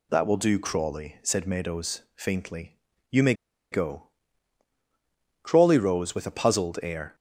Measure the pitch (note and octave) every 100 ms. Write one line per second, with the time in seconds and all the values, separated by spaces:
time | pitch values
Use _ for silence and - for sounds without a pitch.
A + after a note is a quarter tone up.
0 | _ D#2+ E2 G#2 A2 G2+ - F2 D#2 D2+
1 | D2+ - - G2+ F#2 F2+ F2+ E2+ E2 -
2 | _ - - F#2+ - E2+ F2 _ _ _
3 | _ B2+ C3+ A#2 _ _ _ G2 D#2+ C#2+
4 | _ _ _ _ _ _ _ _ _ _
5 | _ _ _ _ - D#3+ F3 D3+ G2 F2+
6 | F2 G2 G2 - A#2 G#2+ F2 E2+ E2+ D#2+
7 | D#2 _